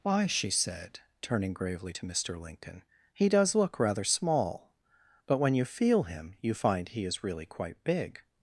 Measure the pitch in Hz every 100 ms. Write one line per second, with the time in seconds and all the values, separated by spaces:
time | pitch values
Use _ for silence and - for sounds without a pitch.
0 | 202 196 196 - 98 - - 87 90 -
1 | _ _ - 113 95 90 92 87 92 -
2 | 92 87 - 87 82 78 - 90 _ _
3 | _ - 202 202 196 220 190 - 110 104
4 | 95 - 170 151 90 - _ _ _ _
5 | _ _ - 135 139 131 127 - 233 226
6 | 95 82 85 95 113 110 113 92 87 117
7 | 95 - 101 82 80 - 85 - - 175
8 | - - _ _